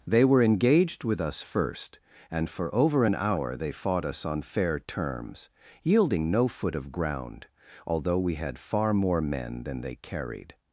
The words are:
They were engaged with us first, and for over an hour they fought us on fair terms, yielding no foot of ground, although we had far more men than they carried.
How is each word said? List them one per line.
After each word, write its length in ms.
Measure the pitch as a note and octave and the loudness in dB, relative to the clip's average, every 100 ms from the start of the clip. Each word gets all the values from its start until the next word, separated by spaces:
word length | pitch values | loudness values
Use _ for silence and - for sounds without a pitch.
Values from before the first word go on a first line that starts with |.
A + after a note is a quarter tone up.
They 200 | - A2+ | 4 4
were 160 | C3 C3 | 6 6
engaged 640 | A2+ G2+ A#2+ D#3 F3 - | 6 6 6 6 4 -2
with 180 | A#2 F#2+ | -2 0
us 200 | D#2+ - | -2 -4
first, 580 | - G#2 C#2+ - - - _ - - | -4 -2 -2 -4 -14 -18 _ -20 -6
and 200 | E2 D#2+ | -4 -2
for 240 | - E2+ | -4 -2
over 320 | A2+ D#3 D3 | 2 2 4
an 120 | A2 | 2
hour 420 | E2 G2+ F2+ B1+ B1+ | 2 0 -2 -2 -4
they 140 | D#2 | -6
fought 340 | - G2 F#2 | -4 -2 -2
us 200 | D2 - | -2 -6
on 160 | D#2+ D2+ | -4 -4
fair 380 | C#2+ - F2 D2+ | -4 -2 -2 -2
terms, 720 | - - D2+ A#1+ A#1 - - _ - - | -6 -6 -4 -6 -10 -14 -20 _ -20 -6
yielding 480 | D#3+ A3 F3 F2 D#2+ | 2 2 2 0 2
no 160 | G#2 B2 | 2 0
foot 280 | - F2+ | -2 -4
of 160 | C#2+ C#2 | -4 -6
ground, 560 | D2+ D#2+ C#2 B1 A1 - _ - - - | -4 -2 -4 -8 -14 -18 _ -20 -16 -4
although 320 | E2 D#2+ F2+ | -2 0 0
we 160 | F2+ | 0
had 240 | D2+ D#2 B1+ | -2 -4 -6
far 340 | - G#2+ G#2+ | -4 0 2
more 280 | G#2 F#2+ E2+ | 2 2 2
men 420 | D2+ C#2 A#1+ A#1+ | 0 -4 -6 -8
than 180 | B1 C2 | -8 -6
they 140 | C2 | -8
carried. 600 | B1 - D#2+ B1 G#1 G1+ - _ | -10 -10 -8 -6 -10 -14 -20 _